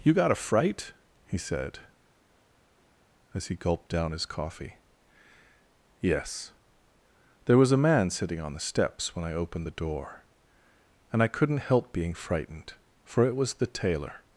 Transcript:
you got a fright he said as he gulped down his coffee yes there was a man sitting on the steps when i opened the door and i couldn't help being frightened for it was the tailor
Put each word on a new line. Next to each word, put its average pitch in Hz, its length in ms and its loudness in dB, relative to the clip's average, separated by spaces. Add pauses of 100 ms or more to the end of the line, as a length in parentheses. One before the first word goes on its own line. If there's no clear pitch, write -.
you 156 120 6
got 175 160 4
a - 40 4
fright - 580 0 (340)
he 101 100 -4
said 71 400 -4 (1600)
as 98 140 -6
he 95 80 -4
gulped - 340 -2
down 82 220 0
his 78 120 -6
coffee - 520 -8 (1200)
yes - 540 -2 (880)
there 123 140 6
was 131 140 8
a 139 140 4
man 123 240 4
sitting 85 300 -4
on 76 140 -8
the - 140 -8
steps - 480 -2
when 85 100 -6
i 82 80 -6
opened 85 340 -4
the 85 140 -10
door 76 460 -8 (840)
and 113 80 0
i 113 80 4
couldn't 143 420 0
help 123 220 2
being 85 220 -2
frightened 80 600 -6 (300)
for 120 220 2
it 123 80 0
was 131 200 -2
the 127 120 0
tailor - 580 -4 (120)